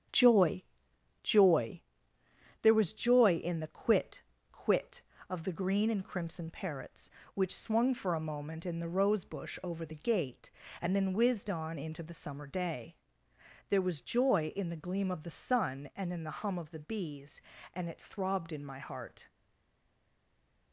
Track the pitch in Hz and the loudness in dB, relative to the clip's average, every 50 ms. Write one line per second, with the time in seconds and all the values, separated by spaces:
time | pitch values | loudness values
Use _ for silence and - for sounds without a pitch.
0 | _ _ - - 247 240 226 208 180 - - 185 _ _ _ _ _ _ _ _ | _ _ 0 6 6 8 8 8 4 4 2 -6 _ _ _ _ _ _ _ _
1 | _ _ _ _ - - - 214 196 185 170 135 117 113 - 165 _ _ _ _ | _ _ _ _ -6 4 6 8 8 8 8 4 2 -2 -8 -14 _ _ _ _
2 | _ _ _ _ _ _ _ _ _ - _ _ - 220 226 220 202 160 - - | _ _ _ _ _ _ _ _ _ -20 _ _ 4 6 6 6 4 0 -2 -4
3 | - 240 247 254 240 202 170 160 - 175 170 165 156 - _ - - - 220 175 | 2 4 6 6 8 6 4 2 -2 -2 -4 -4 -4 -8 _ -6 2 4 4 4
4 | - - - - _ _ _ _ _ _ - - - - 196 156 - - - - | 4 -2 -16 -18 _ _ _ _ _ _ -20 -6 2 2 2 2 2 -6 -14 -16
5 | _ _ _ - - _ 185 170 160 196 165 156 185 185 190 208 214 226 226 196 | _ _ _ -20 -8 _ -6 -4 -4 -6 -4 -2 -2 0 2 2 2 0 0 -2
6 | 185 - - 185 170 165 - - 165 160 - - - 175 143 135 - - _ - | -4 -4 -4 -4 -4 -4 -6 -8 -10 -10 -8 -6 -6 -4 -4 -6 -8 -10 _ -16
7 | - - _ - - - _ 196 190 180 - - - - 214 226 240 262 254 - | -16 -16 _ -20 -20 -10 _ -2 0 0 0 -6 -4 0 0 2 2 2 0 -2
8 | - 190 170 160 160 156 151 147 147 151 165 160 - 180 165 165 170 170 170 190 | -2 -2 -2 -2 -2 -4 -6 -6 -6 -8 -8 -6 -4 -4 -4 -4 -4 -2 2 2
9 | 196 202 214 202 - - - 139 139 - - - - 180 170 160 165 151 160 151 | 4 4 2 0 -2 -8 -10 -8 -8 -8 -8 -8 -6 -6 -6 -6 -6 -8 -8 -4
10 | - 226 226 196 143 131 - _ - - _ - - - - - - 165 190 196 | 0 0 2 2 0 -2 -6 _ -20 -20 _ -20 -20 -20 -12 -6 -2 0 2 2
11 | 190 190 185 202 233 254 247 202 - 208 180 160 160 160 165 160 156 160 156 - | 2 0 2 4 4 2 2 0 -4 -4 -4 -4 -4 -6 -6 -6 -6 -6 -6 -8
12 | 160 156 165 - - 151 139 143 147 139 - 180 180 175 151 123 113 165 - _ | -8 -10 -10 -8 -8 -8 -8 -8 -10 -6 -4 -2 -2 -2 -4 -6 -8 -12 -16 _
13 | _ _ _ _ _ _ _ _ - - - - _ _ 196 196 185 185 165 147 | _ _ _ _ _ _ _ _ -20 -20 -20 -20 _ _ 2 2 2 2 -2 -2
14 | - - - 240 262 269 220 170 156 160 - 190 185 165 170 156 - 175 185 196 | -6 0 2 2 4 4 4 4 2 0 -2 -4 -4 -4 -4 -6 -6 -4 -2 0
15 | 202 185 185 160 151 170 - - - - 254 240 185 135 135 135 143 160 _ - | 0 0 -2 -4 -6 -8 -8 -8 0 2 2 2 2 0 -4 -6 -10 -10 _ -6
16 | 190 175 180 170 160 156 147 - - 208 185 175 160 151 - 156 151 - 220 214 | -4 -4 -4 -4 -6 -6 -8 -4 -4 -4 -4 -4 -6 -8 -10 -12 -8 -6 -4 -4
17 | 180 156 147 139 139 143 - - _ - - - - - _ 180 175 170 165 - | -4 -6 -6 -10 -14 -16 -18 -18 _ -20 -20 -20 -20 -10 _ -6 -6 -6 -8 -10
18 | - - - - 190 185 196 185 165 165 - 143 143 143 135 135 - - 143 127 | -16 -12 -6 -4 -2 0 0 -2 -2 -4 -8 -8 -8 -10 -10 -12 -10 -8 -8 -8
19 | 117 - _ - - - _ _ _ _ _ _ _ _ _ _ _ _ _ _ | -8 -10 _ -18 -20 -20 _ _ _ _ _ _ _ _ _ _ _ _ _ _
20 | _ _ _ _ _ _ _ _ _ _ _ _ _ _ | _ _ _ _ _ _ _ _ _ _ _ _ _ _